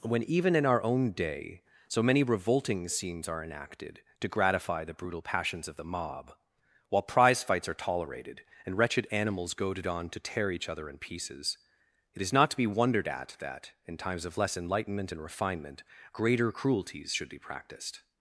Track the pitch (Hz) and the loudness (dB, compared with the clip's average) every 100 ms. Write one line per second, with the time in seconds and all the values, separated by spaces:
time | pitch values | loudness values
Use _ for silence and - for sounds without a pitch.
0 | 113 117 - 170 180 165 143 120 113 127 | 0 0 2 2 4 6 6 4 4 2
1 | 127 92 82 71 80 85 _ _ _ 117 | 2 0 -2 -2 -8 -14 _ _ _ 2
2 | 117 139 131 110 92 131 131 98 87 - | 6 6 4 2 4 2 2 -2 -2 -4
3 | 92 85 80 82 80 76 71 - - - | -4 -6 -4 -4 -6 -10 -12 -12 -14 -14
4 | _ _ 92 107 95 95 - 82 80 80 | _ _ -4 4 4 4 0 -2 -4 -8
5 | 90 82 - 90 85 87 78 73 78 90 | -8 -8 -2 -2 -2 -6 -8 -10 -6 -4
6 | - 67 - - _ _ _ _ _ 98 | -4 -6 -12 -20 _ _ _ _ _ 0
7 | - - 127 123 - 92 - 80 - 87 | 4 6 8 6 2 -2 -2 -6 -2 -2
8 | 78 64 - - - - - 92 117 - | -4 -8 -12 -16 -20 -14 -6 0 2 2
9 | 107 104 107 95 87 - 98 92 92 87 | 0 0 0 -2 -4 -4 -4 -2 -4 -4
10 | 85 - - 117 101 87 - 80 76 67 | -6 -8 -6 -2 -2 -2 -6 -8 -10 -12
11 | - 85 - 67 73 - _ _ _ _ | -12 -10 -10 -6 -6 -6 _ _ _ _
12 | _ - 92 135 151 - 113 104 123 110 | _ -6 2 4 4 4 2 4 4 2
13 | 78 67 65 - 69 67 - _ - 82 | 0 -6 -10 -10 -10 -10 -14 _ -12 -8
14 | 95 90 87 101 98 90 87 101 104 101 | -6 -4 -4 -2 -2 -2 0 -2 0 -4
15 | 95 82 78 - 98 87 73 67 - - | -4 -8 -10 -2 -2 -2 -8 -14 -20 -20
16 | - - 113 120 117 - 135 113 87 73 | -16 0 2 4 2 2 0 0 -2 -12
17 | 76 - 71 71 - 69 - - - - | -6 -6 -6 -12 -10 -12 -12 -12 -12 -14
18 | _ _ | _ _